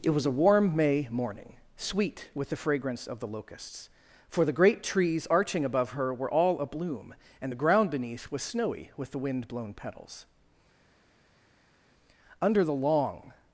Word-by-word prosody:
It 165 - +3
was 150 -2 +1
a 140 - +3
warm 195 +5 +5
May 145 -3 +3
morning, 120 -1 -6 0.2
sweet 200 -2 -3
with 140 -1 -5
the - - -3
fragrance 135 -5 -2
of 120 - -10
the 120 - -7
locusts, 105 0 -11 0.4
for 165 -2 +2
the 150 - +1
great 190 +8 +5
trees 170 -5 0
arching 175 -2 +2
above 130 -2 0
her 130 -1 -2
were 130 +1 -5
all 170 +2 +3
abloom, 145 - -6 0.3
and 135 -1 -5
the 125 +1 -8
ground 195 +5 +5
beneath 120 -4 -6
was 140 -3 -5
snowy 235 -2 -3
with 135 -2 -8
the 140 - -6
wind 130 -3 -4
blown 120 -3 -8
petals. - - -13 2.1
Under 200 +1 +4
the 155 - -1
long 140 0 0
145 Hz, 165 wpm, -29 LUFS, 130-170 Hz, 2.1 s, warm